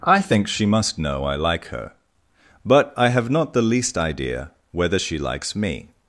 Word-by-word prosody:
I 190 +3 +6
think 110 - +1
she 110 - 0
must 110 0 +2
know 70 -4 -3
I 70 0 -2
like 85 +3 -1
her - - -11 0.7
but - - +5
I 120 0 +4
have 125 -1 0
not 155 0 0
the 120 - +3
least 120 +1 +1
idea 70 -7 -4 0.2
whether 90 0 0
she - - -3
likes - - -5
me." 105 -1 -5
105 Hz, 185 wpm, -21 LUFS, 80-125 Hz, 0.7 s, I